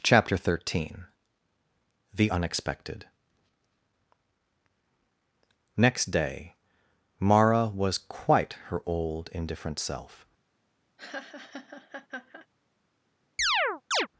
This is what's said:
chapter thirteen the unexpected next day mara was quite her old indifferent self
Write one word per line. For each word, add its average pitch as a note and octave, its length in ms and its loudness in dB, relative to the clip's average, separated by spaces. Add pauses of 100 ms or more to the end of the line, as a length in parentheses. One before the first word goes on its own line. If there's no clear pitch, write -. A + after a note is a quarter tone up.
chapter G#2+ 320 6
thirteen F2 680 -4 (1080)
the G#2+ 180 4
unexpected F2 760 -4 (2750)
next A#2 360 2
day D2+ 420 -2 (640)
mara A2 520 4
was G2 280 -2
quite - 560 0 (140)
her - 180 -4
old E2 480 -4
indifferent D#2+ 460 -6
self - 480 -10 (4000)